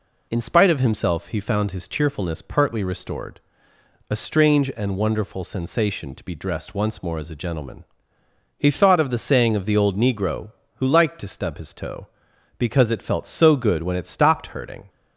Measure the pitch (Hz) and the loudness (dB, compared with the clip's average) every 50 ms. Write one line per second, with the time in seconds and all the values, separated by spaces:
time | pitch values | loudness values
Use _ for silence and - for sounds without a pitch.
0 | _ _ _ _ _ _ 117 117 - - - 165 196 185 156 131 131 117 107 - | _ _ _ _ _ _ -4 -4 -4 2 4 4 6 6 4 4 2 2 2 2
1 | - 95 85 82 - - - 107 - - 110 104 104 98 87 92 - - - - | 0 0 0 0 -2 -4 -6 -6 -2 0 0 0 0 -2 -4 -8 -10 -8 -4 -2
2 | 147 143 - - 95 85 80 - - - - 151 143 127 101 110 98 92 90 - | -2 -2 0 -2 -4 -4 -4 -6 -8 -4 0 0 0 0 0 -4 -2 -2 -4 -6
3 | - - 85 65 52 50 - - _ _ _ _ _ _ _ _ _ _ _ _ | -6 -8 -8 -8 -8 -10 -14 -18 _ _ _ _ _ _ _ _ _ _ _ _
4 | _ _ 110 - - - - 156 151 151 147 143 139 131 - 113 104 98 95 92 | _ _ -4 -4 -4 0 2 4 4 6 4 4 2 0 -4 -4 -4 -2 0 0
5 | 107 110 110 107 101 - - 95 90 - - 95 85 - - 123 110 104 - - | 0 0 2 0 -2 -4 -6 -8 -8 -6 -4 -6 -6 -2 -2 0 0 0 -2 -4
6 | - 69 67 - - - 85 73 - 95 87 78 - - - 98 104 110 - - | -10 -12 -12 -10 -8 -10 -8 -6 -4 -4 -4 -4 -6 -6 -4 -2 -2 -2 -2 -4
7 | - 87 82 80 76 80 82 71 - 87 82 80 71 65 53 - - _ _ _ | -4 -4 -4 -4 -6 -8 -8 -6 -4 -4 -4 -4 -6 -8 -12 -14 -18 _ _ _
8 | _ _ _ _ _ _ _ _ _ _ _ _ - 147 - - 202 190 185 165 | _ _ _ _ _ _ _ _ _ _ _ _ 0 0 4 4 4 6 6 4
9 | 147 131 123 117 - - 143 123 120 117 107 101 92 104 104 104 104 101 92 101 | 2 0 -2 -4 0 2 4 4 4 4 2 2 0 2 2 4 4 2 2 2
10 | 117 131 117 101 98 85 69 57 - 104 _ _ _ _ _ _ 135 131 143 165 | 2 2 2 0 -2 -2 -2 -4 -8 -14 _ _ _ _ _ _ 0 2 4 4
11 | 170 156 - - - 92 - - - 85 76 - 80 - - - - 64 50 - | 2 2 -2 -10 -10 -10 -6 -6 -6 -6 -6 -8 -14 -14 -12 -10 -10 -8 -8 -10
12 | 98 _ _ _ _ _ _ _ _ _ _ _ 123 110 - 143 123 107 117 - | -14 _ _ _ _ _ _ _ _ _ _ _ -4 0 4 2 4 4 2 -4
13 | - - 104 85 - - - - 165 160 151 131 117 107 87 78 82 90 90 90 | -2 -4 -4 -4 -4 -6 0 4 4 4 4 4 2 0 0 2 0 -2 -2 -2
14 | 85 - - - 151 151 160 - - - - 69 62 - 50 50 - 98 _ _ | -4 -6 -2 0 2 2 2 -2 -6 -12 -12 -12 -12 -10 -12 -14 -16 -20 _ _
15 | _ _ _ | _ _ _